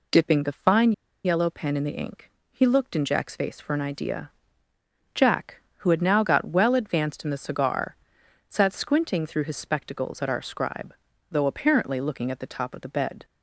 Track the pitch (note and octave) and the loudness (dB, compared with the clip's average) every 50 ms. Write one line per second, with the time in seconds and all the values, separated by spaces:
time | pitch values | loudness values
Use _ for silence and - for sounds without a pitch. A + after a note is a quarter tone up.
0 | _ _ - E3+ D#3 - D#3 D3 D3 D3 - _ _ F#3+ G3 A3 A#3 A#3 G#3 _ | _ _ 4 4 4 6 2 2 2 -2 -6 _ _ 4 4 6 4 4 2 _
1 | _ _ _ _ - F3+ E3+ E3 E3+ E3+ _ - - C#3+ D3 C#3+ C#3+ D3 - - | _ _ _ _ -2 0 0 2 0 -2 _ -2 -2 -2 0 0 -2 -4 -4 -6
2 | - - - - - _ _ _ _ _ _ _ C4 B3 B3 C#4 C4 _ - D#3+ | -8 -8 -10 -16 -20 _ _ _ _ _ _ _ 2 4 4 2 0 _ -2 -2
3 | C#3+ - C#3+ C#3 C3+ - - - D3 - - - - - D3 D3 C#3+ C#3+ C#3+ - | 0 0 0 -2 -2 -4 -6 -6 -6 -6 -6 -12 -6 -4 -4 -2 -2 -4 -6 -6
4 | - - - - - - _ _ _ _ _ _ _ _ _ _ _ _ _ _ | -4 -4 -4 -6 -8 -12 _ _ _ _ _ _ _ _ _ _ _ _ _ _
5 | _ _ _ - C4+ A#3+ E3+ - - - - _ _ _ _ _ - F#3 E3+ D#3+ | _ _ _ 2 4 4 4 0 -4 -14 -20 _ _ _ _ _ 2 2 2 4
6 | F3 F3+ G3+ G#3+ G#3+ F#3+ D#3 D3 - D3+ D#3 F3+ G#3 A#3+ B3+ B3+ G#3+ - - D#3+ | 4 2 4 4 4 4 2 2 0 0 2 2 2 4 2 0 0 0 -2 0
7 | D3+ D3+ - - - D3+ C#3+ C#3 - - D3 C#3+ C#3 B2+ - G1+ - - - _ | 0 -2 -4 -6 -6 -6 -6 -4 -6 -6 -2 0 0 0 0 -2 -6 -8 -10 _
8 | _ _ _ _ _ _ _ _ _ _ - - G3+ F#3+ - - - - C#4+ D#4+ | _ _ _ _ _ _ _ _ _ _ 0 2 2 2 0 -6 -2 0 2 2
9 | E4 - - E3 D#3+ - - D#3 C#3+ D3 D3 - - _ D#3 C#3+ _ - - - | 2 0 -2 -2 -2 -2 -2 -2 -2 -2 -6 -10 -4 _ -4 -4 _ -10 -8 -8
10 | C3 - - - C#3 C3+ B2+ - - - - - C3+ - - - - - - _ | -6 -8 -6 -6 -4 -4 -4 -4 -6 -10 -6 -4 -4 -4 -4 -10 -12 -14 -16 _
11 | _ _ _ _ _ _ - D3+ C#3+ C#3 - - - D4 D#4 A#3 - - C3+ C3 | _ _ _ _ _ _ -2 0 0 0 -2 0 0 2 2 2 0 0 -4 -4
12 | C3+ D3 D3+ - - B2+ C3 _ C3 - - - B2+ B2+ - - - - - C#3+ | -4 -4 -4 -4 -4 -6 -4 _ -10 -12 -6 -8 -6 -6 -8 -12 -14 -6 -4 -2
13 | C3+ - - - - _ _ _ | -2 -2 -6 -12 -20 _ _ _